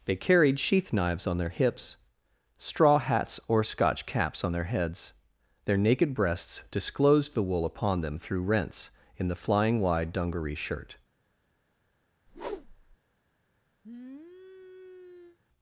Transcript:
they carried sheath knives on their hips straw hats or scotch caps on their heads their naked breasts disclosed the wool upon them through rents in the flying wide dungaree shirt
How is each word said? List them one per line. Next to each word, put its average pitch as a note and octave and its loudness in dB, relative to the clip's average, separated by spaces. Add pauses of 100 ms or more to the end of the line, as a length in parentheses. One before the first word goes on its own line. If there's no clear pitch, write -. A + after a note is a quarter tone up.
they F#2+ 0
carried D3 4
sheath - 0
knives F2 0
on F2 0
their E2+ 0
hips - 0 (600)
straw D3 4
hats B2 0
or A2 4
scotch - 0
caps - -2
on F2+ 0
their E2+ 0
heads F2 -4 (520)
their G2+ 2
naked B2+ 2
breasts F2+ -2
disclosed C#3+ 2
the A2 2
wool F2+ 0
upon F#2 0
them D2+ -4
through F#2 -4
rents G2 -2 (260)
in F#2 -2
the F2 -2
flying A2 0
wide E2 0
dungaree E2+ -4
shirt - -8 (4000)